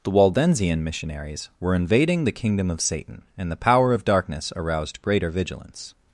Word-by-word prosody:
The 95 Hz, -, -3 dB
Waldensian 100 Hz, -, +4 dB
missionaries 75 Hz, -2 st, -7 dB
were 90 Hz, +1 st, 0 dB
invading 145 Hz, -, +2 dB
the -, -, +1 dB
kingdom 100 Hz, -5 st, -2 dB
of 80 Hz, -, -6 dB
Satan, -, -, -3 dB, 0.2 s
and 90 Hz, -3 st, -6 dB
the -, -, -5 dB
power 125 Hz, +5 st, +4 dB
of 120 Hz, -, -1 dB
darkness 90 Hz, -8 st, 0 dB
aroused 80 Hz, -2 st, -5 dB
greater 100 Hz, -4 st, 0 dB
vigilance. 90 Hz, 0 st, -8 dB
95 Hz, 165 wpm, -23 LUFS, 80-110 Hz, 0.2 s, Waldensian